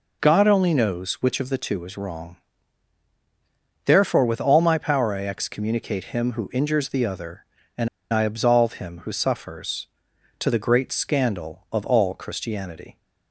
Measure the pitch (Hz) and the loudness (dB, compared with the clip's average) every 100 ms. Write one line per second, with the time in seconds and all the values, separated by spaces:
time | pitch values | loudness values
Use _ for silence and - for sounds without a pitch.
0 | _ _ 151 175 208 196 180 151 110 87 | _ _ 4 6 6 4 4 4 2 0
1 | 92 - 127 - 131 135 - 98 90 98 | -6 -2 -2 -2 -4 -4 -2 -4 -4 -6
2 | 98 82 85 85 _ _ _ _ _ _ | -6 -6 -10 -16 _ _ _ _ _ _
3 | _ _ _ _ _ _ _ _ - 170 | _ _ _ _ _ _ _ _ 4 4
4 | 196 160 120 113 123 151 170 160 - 139 | 6 2 2 0 4 4 4 0 0 0
5 | 113 98 98 98 - - 107 113 - 101 | 0 0 -4 -6 -8 -4 -2 -2 -2 -6
6 | - 120 120 117 101 127 147 151 139 135 | -4 -4 -2 -4 -4 -2 0 0 -2 -2
7 | 113 90 85 87 _ _ _ - 117 _ | -2 -2 -10 -12 _ _ _ -6 -6 _
8 | _ 110 110 110 120 120 117 - 90 85 | _ 0 0 2 4 4 2 -2 -10 -8
9 | 110 - 139 123 - 82 - - - _ | -8 -4 -2 -2 -8 -12 -10 -10 -12 _
10 | _ _ _ _ - 117 117 123 135 - | _ _ _ _ -2 0 2 2 2 -8
11 | - 143 127 92 80 - _ 110 104 123 | -2 0 0 -2 -8 -12 _ -6 2 2
12 | 95 90 - - 117 104 95 82 82 _ | 2 -2 -10 -8 -6 -6 -8 -12 -16 _
13 | _ _ _ | _ _ _